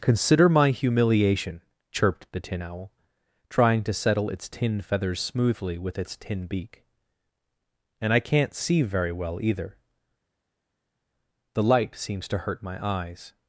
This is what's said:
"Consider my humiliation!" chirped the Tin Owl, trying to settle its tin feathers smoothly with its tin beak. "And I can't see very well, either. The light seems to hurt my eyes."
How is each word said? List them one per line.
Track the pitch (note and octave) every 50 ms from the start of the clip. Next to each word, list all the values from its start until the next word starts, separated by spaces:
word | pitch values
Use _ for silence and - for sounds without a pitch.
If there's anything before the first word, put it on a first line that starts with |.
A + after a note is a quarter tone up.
"Consider | - - A#2 G#2 - - D#3 D3+ F3 F3
my | E3 D3+ C#3+ C#3
humiliation!" | B2+ - C3 B2+ A#2+ A#2+ A#2 A2+ A2+ G#2+ G#2 G2 G2 - - F#2 E2 E2+ _ _ _ _ _ _
chirped | - - A2 G2 F2 _ - _
the | - F#2
Tin | - - F#2+ F2
Owl, | F2 F2 F2 F2 F#2+ G2+ _ _ _ _ _ _ _ _ _ _ _ _
trying | - - A#2+ A2+ A2+ A2 G#2
to | - G2
settle | - - A2+ G#2 G#2 G#2 G#2
its | - - -
tin | - - - A#2+ A2+ G#2+ G2+
feathers | F#2+ - G#2 F#2+ G2 F#2 F2+ -
smoothly | - - _ A#2+ B2 B2 A2+ - G2 F2+ E2+
with | E2+ F2+ F#2 - -
its | F2+ - -
tin | _ - - G#2+ F#2+ F2+
beak. | F2 G2 F#2 E2+ - - _ _ _ _ _ _ _ _ _ _ _ _ _ _ _ _ _ _ _ _ _ _ _ _ _
"And | A2 A2 A2+
I | B2
can't | - - D3 D3 C#3+ - -
see | - - - F3 E3
very | C3+ G#2 F#2+ F#2+ F2 F2
well, | E2+ F2+ F2 E2 E2+ -
either. | G#2+ A2 G#2 F2+ E2+ G2 - _ _ _ _ _ _ _ _ _ _ _ _ _ _ _ _ _ _ _ _ _ _ _ _ _ _ _ _ _ _ _ _ _ _ _ _
The | A2+ G#2
light | A2+ B2+ B2 G#2+ - -
seems | - - - G#2 F#2+ - -
to | -
hurt | F#2 - - F#2+ - -
my | F#2 F#2 F#2 -
eyes." | G#2 G2 F#2 F2 E2+ F2 - - - _ _ _